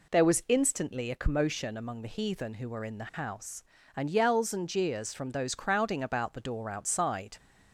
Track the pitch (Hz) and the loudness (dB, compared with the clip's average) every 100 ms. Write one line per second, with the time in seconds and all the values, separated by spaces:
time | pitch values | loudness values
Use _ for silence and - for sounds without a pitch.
0 | _ 170 165 165 - 254 277 - 156 127 | _ 6 8 6 4 4 4 0 -4 -4
1 | 120 127 160 147 151 - 117 110 117 117 | -6 0 2 4 2 0 -4 -6 -8 -8
2 | 113 - 214 185 120 107 120 113 110 107 | -8 -4 -2 -2 -6 -6 -6 -6 -6 -6
3 | 107 - 131 98 - - _ _ - - | -8 -6 -6 -8 -10 -14 _ _ -12 -6
4 | 147 202 233 233 226 196 175 190 180 107 | 0 4 4 4 2 -2 -2 0 0 0
5 | 113 - 131 139 127 - - 208 110 165 | -6 -6 -4 -2 -2 -2 0 0 2 -2
6 | 131 123 117 135 131 113 110 101 - - | -2 -2 -2 -4 -6 -4 -4 -6 -2 0
7 | 165 101 104 - _ _ _ | 0 -2 -8 -16 _ _ _